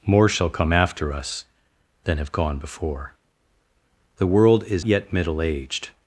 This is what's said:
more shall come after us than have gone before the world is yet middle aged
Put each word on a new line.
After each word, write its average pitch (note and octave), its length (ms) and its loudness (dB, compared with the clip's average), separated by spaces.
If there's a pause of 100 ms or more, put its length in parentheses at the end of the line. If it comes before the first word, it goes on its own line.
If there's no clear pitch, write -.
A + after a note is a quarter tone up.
more G#2 220 6
shall F2+ 220 -2
come D#2+ 240 0
after E2+ 400 0
us - 320 -12 (600)
than E2 120 -2
have D2 140 -8
gone D2+ 260 -4
before C#2 580 -10 (1000)
the G2 100 0
world G#2+ 360 6
is F#2 220 -4
yet G2+ 280 0
middle E2 280 -2
aged D2 500 -6 (160)